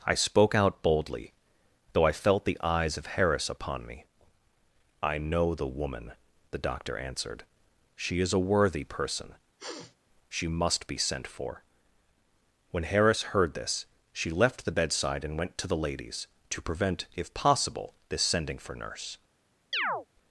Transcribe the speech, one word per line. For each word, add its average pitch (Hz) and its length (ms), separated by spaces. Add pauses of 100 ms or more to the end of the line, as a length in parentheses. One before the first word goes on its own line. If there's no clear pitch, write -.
I 87 120
spoke - 400
out 98 260
boldly, 76 540 (580)
though 82 120
I 78 60
felt 101 340
the 98 160
eyes 82 360
of 82 80
Harris 82 440
upon 64 360
me. 58 200 (1000)
"'I 76 160
know 85 360
the 76 120
woman,' 65 460 (360)
the - 80
doctor 65 400
answered: 65 460 (520)
'she - 240
is 92 140
a 98 60
worthy 92 440
person; - 520 (920)
she - 200
must 85 400
be 67 100
sent 67 300
for.' - 340 (1080)
"When 87 120
Harris 107 380
heard 87 320
this - 320 (260)
she - 200
left 107 320
the 92 80
bedside 76 540
and 78 140
went - 200
to 98 100
the 90 80
ladies, 69 500 (240)
to - 120
prevent, 92 440 (100)
if - 180
possible, - 600 (140)
this - 140
sending 76 360
for - 160
nurse. - 440 (1120)